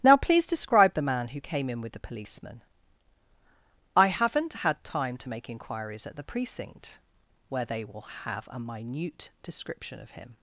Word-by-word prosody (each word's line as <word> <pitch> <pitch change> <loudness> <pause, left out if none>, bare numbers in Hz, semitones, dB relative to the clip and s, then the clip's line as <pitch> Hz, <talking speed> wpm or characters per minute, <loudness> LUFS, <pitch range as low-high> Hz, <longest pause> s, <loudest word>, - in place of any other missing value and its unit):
Now 270 +1 +12
please 340 +3 +4
describe 225 - +7
the 155 - -1
man 125 -4 -1
who 145 +4 -8
came 140 -2 -4
in 120 -1 -5
with 115 -1 -9
the - - -12
policeman. 110 -2 -5 1.3
I 190 +2 +9
haven't 235 - +1
had 155 -1 -1
time 130 -5 -3
to 130 - -7
make 115 0 -9
inquiries 110 -2 -5
at - - -11
the 145 - -10
precinct, 245 - -3 0.5
where 130 -2 -2
they 115 -1 -5
will 105 0 -14 0.2
have - - -6
a 125 - -10
minute 120 +8 -7
description - - -5
of - - -17
him." 120 -1 -17
130 Hz, 175 wpm, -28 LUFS, 115-190 Hz, 1.3 s, Now